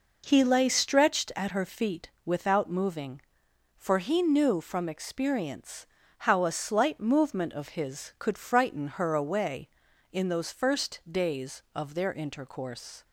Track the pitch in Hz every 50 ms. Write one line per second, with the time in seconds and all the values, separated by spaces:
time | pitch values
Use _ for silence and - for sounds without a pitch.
0 | _ _ _ _ - - 285 269 269 247 254 254 262 254 - - - - - 277
1 | 277 - - - - - - - 190 196 180 202 185 - - - 233 214 175 165
2 | - - _ _ _ 165 175 175 - 202 190 208 190 - 175 180 190 196 165 156
3 | 139 135 127 143 _ _ _ _ _ _ _ _ _ _ _ _ - - 190 190
4 | 175 214 320 349 359 320 285 294 302 269 202 165 - - - 180 175 165 151 -
5 | - - - - 262 277 277 233 170 143 123 - _ - - - - _ _ _
6 | _ _ _ _ - 233 202 185 180 165 160 - - - 220 208 247 311 294 -
7 | 202 220 269 302 311 285 - 185 175 - - 143 143 - - 175 147 131 135 -
8 | - - _ _ - 220 190 - - - 247 247 262 233 - 147 143 143 - -
9 | 185 165 156 151 143 147 185 214 202 156 139 139 151 _ _ _ _ _ _ _
10 | _ _ - 185 185 185 175 170 160 - - - - 262 285 269 - - - -
11 | _ 165 160 185 180 170 147 131 131 143 - - _ _ _ 160 151 143 147 170
12 | 190 196 - 143 156 143 - 151 131 - - - 131 127 120 - - - - -
13 | _ _